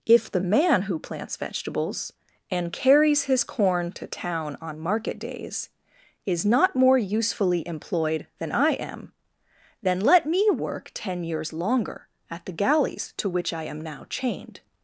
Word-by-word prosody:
If 230 -1 +5
the 180 - +1
man 210 - +4
who 190 -5 -3
plants - - -7
vegetables, - - -4 0.4
and 175 -2 -2
carries 290 +2 +5
his 265 -3 +3
corn 180 -5 0
to - - -9
town 160 -4 -4
on 160 -1 -8
market 210 +8 -2
days, - - -6 0.6
is 175 -2 0
not 255 - +4
more 260 0 +6
usefully 205 -5 0
employed 160 -1 -2
than - - -4
I - - +4
am, - - -6 0.7
then 185 -2 +1
let 295 - +6
me 380 +7 +3
work - - -4
ten 180 -3 -4
years 160 -1 -4
longer 215 +8 -2 0.2
at 170 +1 -9
the 185 - -6
galleys 275 - +1
to 200 - -1
which 175 -1 -1
I 160 -1 -5
am 155 0 -7
now 155 -3 -9
chained. 250 -5 -4
190 Hz, 160 wpm, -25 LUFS, 170-255 Hz, 0.7 s, more